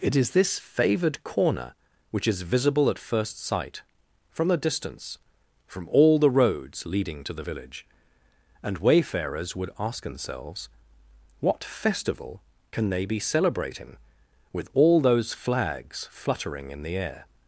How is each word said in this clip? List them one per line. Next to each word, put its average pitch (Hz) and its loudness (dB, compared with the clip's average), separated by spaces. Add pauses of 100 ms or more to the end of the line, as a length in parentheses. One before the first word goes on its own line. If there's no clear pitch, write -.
It 135 0
is 131 4
this 185 2
favoured 175 0
corner 107 0 (340)
which 110 -2
is 95 0
visible 127 2
at 98 -2
first - -4
sight, 82 -4 (500)
from 165 0
the 180 2
distance, - -6 (480)
from 87 -10
all 156 8
the 147 6
roads 87 0
leading 82 -4
to 78 -8
the 78 -6
village, 71 -10 (800)
and 95 -4
wayfarers 90 0
would 92 -4
ask - -6
themselves: 67 -10 (720)
"What - 0
festival - -4 (300)
can 107 0
they 92 0
be 107 -2
celebrating 85 -2 (560)
with 90 -4
all 160 6
those 120 4
flags 87 -4
fluttering 71 -6
in 73 -10
the 82 -4
air?" 90 -6 (200)